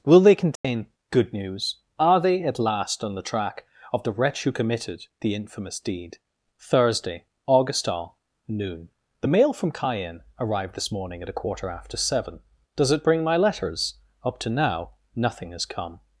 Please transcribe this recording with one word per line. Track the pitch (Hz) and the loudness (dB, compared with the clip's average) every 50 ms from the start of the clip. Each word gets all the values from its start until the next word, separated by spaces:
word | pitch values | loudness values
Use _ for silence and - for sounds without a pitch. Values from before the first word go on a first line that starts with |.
| _ | _
Will | 139 165 185 | 10 8 10
they | 185 208 196 | 10 10 8
contain | - - 160 135 - - 131 120 113 107 _ _ _ _ _ | 8 4 -2 -2 -2 -4 -4 -4 -4 -6 _ _ _ _ _
good | - 127 113 - | 2 2 2 2
news? | - 104 98 95 95 98 - - - _ _ _ _ - | -2 -6 -6 -6 -8 -6 -6 -8 -8 _ _ _ _ 2
Are | 156 170 185 180 | 4 6 6 6
they | 160 185 180 185 175 | 6 2 2 2 0
at | 143 123 | -2 0
last | - 117 110 107 104 95 - - - - | 0 0 0 0 -2 -2 -4 -4 -4 -4
on | 104 98 | -6 -6
the | 95 | -6
track | - - - 110 104 98 - - _ _ _ - - - - | -6 -4 -4 -2 -2 -4 -6 -10 _ _ _ -20 -8 -4 -4
of | 123 - | -2 -2
the | 123 | -4
wretch | 101 110 127 143 - - - | -2 0 0 0 -2 -2 -4
who | 139 | -2
committed | 127 - 120 113 120 117 - - 87 - - _ _ _ | -2 0 -2 -2 -2 -4 -4 -10 -10 -12 -14 _ _ _
the | - 110 101 | -4 -4 -4
infamous | 104 104 101 - - 98 92 - - | -4 -8 -10 -12 -12 -10 -10 -10 -8
deed? | _ 117 95 87 87 85 - _ _ _ _ _ _ _ _ _ | _ -6 -6 -6 -10 -14 -18 _ _ _ _ _ _ _ _ _
'Thursday | - - - 131 120 117 113 - - 95 85 85 _ _ _ _ _ | -4 0 2 4 4 4 2 0 -4 -6 -10 -10 _ _ _ _ _
August | - 135 131 131 - - - - | 4 4 4 4 2 -4 -4 -2
all, | 110 90 85 85 - _ _ _ _ _ _ _ | -2 -4 -4 -8 -10 _ _ _ _ _ _ _
noon. | - 110 104 101 95 87 82 85 - _ _ _ _ _ _ | -8 -6 -4 -4 -6 -8 -10 -14 -20 _ _ _ _ _ _
The | - | 0
mail | 131 156 202 269 302 254 | 2 4 4 4 4 2
from | - - 165 | -2 -4 -4
Cayenne | - - - 131 120 101 92 85 85 85 - - _ - | -4 -4 -4 -4 -4 -4 -6 -8 -10 -14 -18 -20 _ -6
arrived | 123 107 107 98 95 95 - | -4 -2 -2 -2 -4 -6 -6
this | - - - | -8 -6 -6
morning | 110 101 95 90 90 87 | -6 -6 -6 -8 -10 -10
at | - - | -10 -10
a | - | -8
quarter | - - 110 95 - - 92 | -6 -6 -6 -6 -6 -8 -10
after | 87 85 - - - | -10 -10 -12 -10 -6
seven. | - - - 147 120 107 - 85 - _ _ _ _ _ _ _ | -4 -2 -2 -2 -2 -4 -6 -14 -16 _ _ _ _ _ _ _
Does | - 147 127 | 0 2 2
it | 151 151 - | 2 2 4
bring | 160 165 165 160 | 2 2 2 2
my | 160 165 | 0 2
letters? | 175 196 208 - - 95 85 82 - - - - _ _ _ _ _ - | 2 2 2 0 -2 -6 -6 -4 -6 -6 -8 -8 _ _ _ _ _ -6
Up | 127 - - | -6 -6 -4
to | - 117 | -6 -4
now | 113 139 151 127 87 82 87 - _ _ _ _ _ | -2 0 0 -2 -2 -4 -8 -10 _ _ _ _ _
nothing | 117 120 117 - - 90 87 | -2 -2 -2 -4 -6 -14 -14
has | 87 85 - | -8 -10 -8
come. | - - - 90 85 85 - _ _ _ _ | -8 -6 -8 -8 -10 -12 -16 _ _ _ _